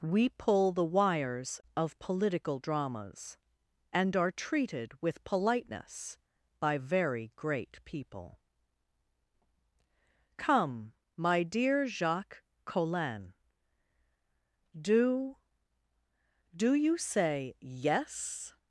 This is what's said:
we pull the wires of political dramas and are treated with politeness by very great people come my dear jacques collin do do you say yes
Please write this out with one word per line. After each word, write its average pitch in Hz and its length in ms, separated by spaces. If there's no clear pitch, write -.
we 208 280
pull 196 420
the 175 140
wires 160 760
of 160 220
political 185 580
dramas 127 800
and 185 220
are 180 160
treated 180 680
with 165 240
politeness - 920
by 151 200
very 131 560
great 143 500
people 110 540
come 135 560
my 175 280
dear 262 420
jacques 180 560
collin 156 680
do 254 580
do 226 180
you 302 240
say 147 640
yes 135 920